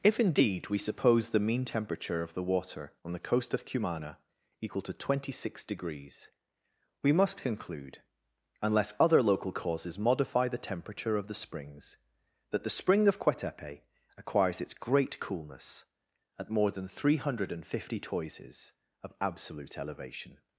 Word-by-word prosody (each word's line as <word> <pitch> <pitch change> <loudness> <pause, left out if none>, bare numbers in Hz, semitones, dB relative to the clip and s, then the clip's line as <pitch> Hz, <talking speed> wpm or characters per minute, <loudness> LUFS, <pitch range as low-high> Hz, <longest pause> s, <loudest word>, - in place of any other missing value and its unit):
If 215 +3 +6
indeed 140 - +4
we 100 0 +1
suppose 115 +2 +4
the 110 - +3
mean 115 +5 +1
temperature 105 -8 -2
of 85 0 -7
the 90 +2 -4
water 90 -5 -2
on 85 - -6
the 90 - -7
coast 125 0 +1
of - - -2
Cumana 85 -11 -4 0.4
equal - - -3
to - - -6
twenty 140 -1 0
six - - 0
degrees, 75 -5 -7 0.7
we 140 - +6
must 190 +4 +4
conclude, 80 - -6 0.6
unless 105 0 +3
other 165 -4 +7
local 100 -3 +2
causes 85 +1 -3
modify 125 +2 +3
the 120 -1 -5
temperature 105 +3 -2
of 100 0 -6
the 105 - -6
springs, 75 -7 -5 0.5
that - - -2
the - - +3
spring 205 +2 +5
of 200 0 +4
Quetepe 75 0 -2 0.3
acquires - - +2
its - - -4
great 140 +2 +1
coolness 80 -6 -4 0.5
at - - -9
more 105 -2 +3
than 95 -1 -8
three 145 +11 +2
hundred 110 - -3
fifty - - -4
toises 80 -1 -4 0.3
of - - -11
absolute 75 -2 -2
elevation. - - -9
105 Hz, 150 wpm, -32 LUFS, 85-125 Hz, 0.7 s, other